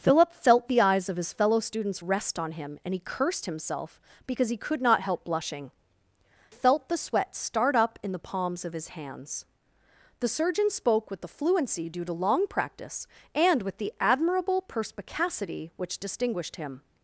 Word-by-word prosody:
Philip 335 +5 +7
felt 240 -6 +6
the 245 -3 +5
eyes 195 -2 +4
of 185 - -3
his 175 -1 -3
fellow 215 +1 +4
students 205 -5 -4
rest 195 +1 -1
on 160 -1 -3
him, 145 -2 -10
and 180 - -3
he 185 - -3
cursed 270 - -1
himself 160 -2 -6 0.3
because 255 -1 +1
he 235 - -1
could 300 +6 -3
not 235 -5 +6
help 190 -3 -3
blushing. 160 -5 -4 0.8
Felt 255 +5 +3
the 340 - 0
sweat - - -1
start 250 +4 +1
up 225 0 +3
in 195 -2 -5
the 180 - -6
palms 180 -2 -4
of 170 - -6
his 165 -1 -7
hands. 145 -3 -9 0.7
The 240 - +1
surgeon 360 - +2
spoke 225 - +1
with 195 -3 -8
the 175 - -8
fluency 285 - 0
due 175 +1 -6
to 175 - -4
long 190 - +2
practice - - -5 0.3
and 320 - +5
with 195 -1 -6
the 205 - -4
admirable 360 - +3
perspicacity 215 - -4
which 180 -1 -5
distinguished 200 -2 -3
him. 145 -4 -9
210 Hz, 175 wpm, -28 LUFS, 175-265 Hz, 0.8 s, Philip